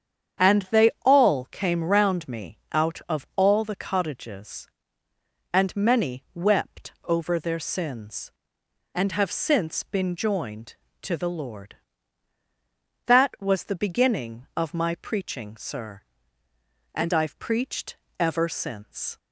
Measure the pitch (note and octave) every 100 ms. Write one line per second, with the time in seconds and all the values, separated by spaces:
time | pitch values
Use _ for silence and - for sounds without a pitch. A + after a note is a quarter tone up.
0 | _ _ _ - F#3 G#3 F#3 A3 A3+ -
1 | - C#4 A#3 C#3 B2+ - F#3+ E3+ E3 G3+
2 | G3+ F3+ D3+ A#2 F2+ - _ D#3 D#3+ -
3 | - D#3 - - F#3+ G#3 G#3+ G3+ - F#3+
4 | E3 C3 A#2 G2 G2 - - _ _ _
5 | _ _ _ _ _ F#3 F#3+ G3+ G#3 B3
6 | D3 B2 _ F3 F#3 F#3+ - - - _
7 | - E3+ D#3+ E3+ E3+ E3 - - D#3+ A#2+
8 | G#2+ - - _ _ _ _ _ _ F3+
9 | G3 E3 G3 - - C#4 D#3+ - - F#3+
10 | F#3 F3 A3 G3 A#2+ G#2+ A#2 - _ _
11 | - E3 F3 F3 C3+ G#2+ G2+ - _ _
12 | _ _ _ _ _ _ _ _ _ _
13 | - B3 C#4 - G3 F#3+ - F#3 G3+ G3+
14 | C4 F#3 A#2 A2+ - - D#3+ E3 E3+ E3+
15 | - G#3 - C3+ G#2 A2 - C3 A2 G2+
16 | _ _ _ _ _ _ _ _ _ -
17 | E3+ E3 D#3 _ - A3+ C4 - - -
18 | _ - E3 D#3+ E3 - D3+ G#2+ G#2+ -
19 | - - _